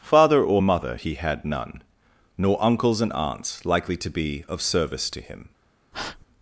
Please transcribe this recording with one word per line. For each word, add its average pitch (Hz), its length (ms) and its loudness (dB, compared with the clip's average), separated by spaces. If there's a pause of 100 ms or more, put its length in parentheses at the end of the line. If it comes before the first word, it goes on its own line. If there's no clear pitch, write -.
Father 151 420 6
or 95 200 4
mother 82 340 2
he 76 220 -6
had 76 280 -4
none, 73 380 -8 (560)
nor 98 240 2
uncles 117 380 2
and 110 140 -2
aunts - 520 -6
likely 90 300 0
to - 140 -8
be 76 400 -4
of 87 120 -6
service - 480 -2
to - 120 -12
him. - 260 -18 (960)